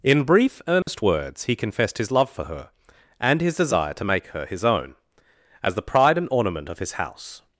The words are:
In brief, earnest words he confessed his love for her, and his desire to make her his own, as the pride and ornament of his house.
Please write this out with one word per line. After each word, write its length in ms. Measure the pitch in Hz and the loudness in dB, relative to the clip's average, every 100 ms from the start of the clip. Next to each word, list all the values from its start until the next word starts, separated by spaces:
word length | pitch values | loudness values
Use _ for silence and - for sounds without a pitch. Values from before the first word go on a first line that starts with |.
In 200 | - 143 | 4 2
brief, 400 | 135 190 262 - - | 4 4 4 -2 -2
earnest 360 | 180 - - | -2 -2 0
words 440 | 104 80 69 69 | 2 2 -2 -8
he 120 | - 120 | -6 -4
confessed 400 | 113 - 113 - | -4 -2 -4 -2
his 140 | 107 | 0
love 180 | 131 135 | 0 0
for 160 | - | -4
her, 240 | 76 76 69 _ _ _ _ _ | -10 -10 -12 _ _ _ _ _
and 220 | 123 156 | 0 2
his 160 | 170 | 0
desire 400 | 165 156 85 76 | 0 0 0 0
to 100 | - | -4
make 240 | 98 95 - | -2 -2 -2
her 180 | 76 71 | -10 -8
his 180 | 92 | -2
own, 320 | 113 101 65 65 _ _ _ _ _ _ | 0 0 -2 -16 _ _ _ _ _ _
as 100 | 101 | -4
the 80 | 95 | -4
pride 360 | - 131 143 160 | 0 4 4 4
and 100 | 175 | 0
ornament 380 | 127 104 80 73 | 0 0 -2 -8
of 120 | 85 | -8
his 140 | 92 | -8
house. 500 | - 80 - - - _ | -6 -8 -8 -18 -20 _